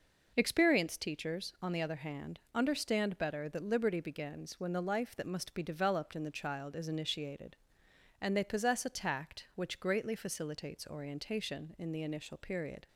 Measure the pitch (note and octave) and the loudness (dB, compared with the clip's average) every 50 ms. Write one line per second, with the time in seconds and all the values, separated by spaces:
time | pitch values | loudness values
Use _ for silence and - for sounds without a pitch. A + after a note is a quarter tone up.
0 | _ _ _ _ _ _ - B3 A#3 - - - E4+ E4+ D4+ G3+ E3 D#3+ - - | _ _ _ _ _ _ 2 4 4 6 6 8 8 8 8 6 4 2 -4 -4
1 | - E3+ D3+ - - D#3+ E3 F#3 F#3+ - - _ F#3 F3+ F3 E3+ D#3+ D#3 D#3+ C3 | -4 -4 -4 -2 -2 -2 -2 -2 -4 -8 -8 _ -2 0 2 2 2 0 0 -4
2 | C#3 D#3 C#3+ C#3+ D3 D#3 E3+ - _ _ - A#3 B3+ C#4+ D4 - - - A3+ G#3+ | -4 -6 -4 -4 -6 -8 -8 -10 _ _ 2 2 4 4 2 0 2 2 2 4
3 | G#3 G#3 F#3 _ E3 D3+ D3+ D3 D3 D3+ - E3 E3 G3+ A3+ A#3+ A3+ G#3+ F3+ E3+ | 4 2 0 _ -2 -2 0 -2 -4 -4 -4 -4 0 2 2 4 4 4 2 2
4 | D#3+ D#3+ C#3 - D3+ C#3+ D3+ D#3+ D#3 D#3 - _ F3+ F3 F3 F3+ F3+ F#3+ G3+ A3 | -2 -4 -4 -4 -4 -4 -4 -8 -10 -10 -6 _ -2 0 0 2 2 2 0 0
5 | B3 - - - - E3 F#3 F3 - - _ - D#3+ E3+ D#3+ D#3 F#3+ G3 G3 E3 | 0 -2 -4 -6 -4 -2 -2 -4 -4 -4 _ -4 -4 -4 0 2 4 4 4 2
6 | D3 - - D#3+ D3+ D3+ - - - D3 C#3+ C#3 C#3 C#3+ C#3+ D#3+ E3 D#3 D#3 D#3 | 0 -2 -4 -4 -4 -4 -4 -4 -4 -2 -4 -2 -6 -6 -6 -6 -4 -2 -2 -2
7 | D#3 - - D#3+ D3 C#3+ C#3+ - - - - _ _ _ _ _ _ _ _ - | 0 -2 -2 -4 -4 -6 -8 -10 -12 -14 -16 _ _ _ _ _ _ _ _ -20
8 | - - _ _ - G3 G3 G3+ G3 G3+ - G#3 G#3+ A#3+ B3 A#3 - C4 - - | -20 -20 _ _ 0 2 4 2 2 2 0 4 4 4 4 4 0 -4 -6 -2
9 | - F3 C#3+ C3 D#3 - - - - - _ - F3+ - - - - F#3 F#3+ G#3+ | 0 0 0 0 -4 -8 -12 -16 -16 -10 _ -4 -4 -4 -4 -2 2 2 2 2
10 | - A3 A3 - - F#3 - - E3 D3 D3+ - - C#3+ D#3 - - - - D3+ | 2 0 -4 -2 -2 -6 -4 -2 -4 -4 -4 -6 -6 -8 -8 -8 -10 -8 -8 -6
11 | C#3+ C#3+ C#3+ D3 - - A3 A3 - - C#3+ D3 D3+ D#3+ - - F3 E3 D#3 D#3 | -6 -6 -6 -8 -4 -2 -2 -2 -2 -2 -6 -6 -8 -10 -10 -6 -4 -2 -2 -2
12 | D#3 D3+ D3+ D3+ - - - - - - F#3+ F3+ D#3+ C3 B2+ - - _ _ | -2 -2 -2 -4 -6 -10 -12 -12 -6 -4 -2 -2 -2 -4 -6 -10 -14 _ _